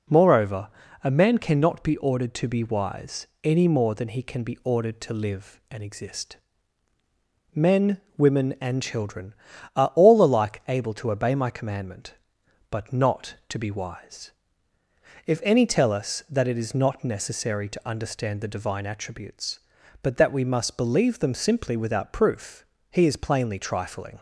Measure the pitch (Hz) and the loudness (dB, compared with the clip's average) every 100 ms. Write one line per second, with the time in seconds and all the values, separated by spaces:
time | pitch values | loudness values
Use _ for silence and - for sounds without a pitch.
0 | _ 151 185 127 101 98 104 - - - | _ 6 8 6 2 -6 -10 -18 -20 -6
1 | 139 139 202 233 - 147 165 - - 151 | 0 4 4 2 2 2 2 0 -4 -2
2 | 139 127 123 - 127 120 113 104 98 - | 0 0 -2 -4 -4 -4 -2 -2 -4 -6
3 | - - - _ 156 160 180 147 113 107 | -12 -12 -14 _ 2 4 4 4 2 0
4 | 117 117 - 123 117 120 127 117 113 110 | -4 -6 -6 -6 -6 -6 0 0 -2 -8
5 | - 110 107 95 - - _ 110 104 - | -8 -4 -2 -4 -10 -20 _ -12 -12 -12
6 | 101 - - - _ _ _ _ _ _ | -12 -12 -12 -18 _ _ _ _ _ _
7 | _ _ _ _ _ 151 165 196 202 196 | _ _ _ _ _ 0 2 4 2 -2
8 | _ - 143 139 131 - 127 127 - 117 | _ 4 4 4 0 -4 -4 -4 -4 -6
9 | 104 - 95 - - - - - 135 - | -6 -10 -14 -18 -20 -20 -6 0 2 8
10 | 202 226 165 117 107 - - 131 120 104 | 8 8 6 4 0 -4 -4 -4 -4 -4
11 | 120 104 117 139 123 - 113 101 95 90 | -4 0 0 0 -2 -4 -6 -6 -8 -14
12 | - _ _ _ _ _ _ 107 - 127 | -20 _ _ _ _ _ _ -8 -4 2
13 | 131 - - - _ 110 107 98 90 85 | 2 2 -8 -18 _ -6 -6 -6 -8 -10
14 | - - - _ _ _ _ _ _ _ | -18 -20 -20 _ _ _ _ _ _ _
15 | - - - 156 202 233 240 - 123 101 | -20 -12 -4 -2 4 4 4 4 2 2
16 | - - - 135 127 117 113 131 135 - | -4 -10 -4 -2 0 -2 -2 0 0 0
17 | 127 101 - 110 120 104 104 - 117 110 | -6 -6 -6 -6 -4 -4 -6 -8 -8 -8
18 | 110 - 110 104 107 104 104 98 101 107 | -8 -6 -6 -4 -6 -6 -4 -4 -6 -8
19 | - 117 104 _ - - _ _ - - | -12 -12 -16 _ -10 -10 _ _ -20 -4
20 | 139 127 156 139 127 123 - - 120 135 | -4 2 2 2 0 -2 -4 -4 0 2
21 | 247 226 143 120 - 233 - 117 110 107 | 0 0 -4 -2 -2 -2 -2 -4 -2 -4
22 | 104 - 214 - - - _ _ _ - | -6 0 0 0 -14 -20 _ _ _ 2
23 | 165 120 - 135 120 98 - 98 87 - | 2 0 -2 -2 0 -6 -6 -6 -6 -12
24 | - 76 | -14 -16